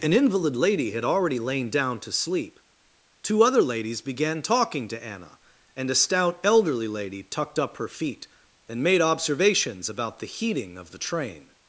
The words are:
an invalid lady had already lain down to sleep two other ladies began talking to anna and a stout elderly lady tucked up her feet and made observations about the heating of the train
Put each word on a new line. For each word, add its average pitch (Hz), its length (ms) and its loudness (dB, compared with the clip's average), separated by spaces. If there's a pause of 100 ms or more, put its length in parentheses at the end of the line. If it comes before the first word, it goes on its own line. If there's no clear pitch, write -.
an 156 100 4
invalid 190 420 4
lady 147 360 2
had 113 140 -4
already 160 320 2
lain 123 320 -2
down 127 300 0
to 104 120 -10
sleep 160 480 -4 (640)
two 214 220 4
other 254 180 6
ladies 113 400 -2
began 151 400 -2
talking 202 460 0
to 113 160 -10
anna 98 340 -14 (380)
and 131 160 -4
a 131 40 0
stout 180 480 2
elderly 180 440 4
lady 101 340 -6
tucked 147 380 -4
up - 180 -2
her 113 120 -6
feet - 380 -8 (400)
and 117 160 -6
made 175 200 4
observations 151 880 0
about 110 300 -6
the 110 60 -6
heating 113 520 -4
of 87 140 -16
the - 60 -16
train 104 520 -6 (200)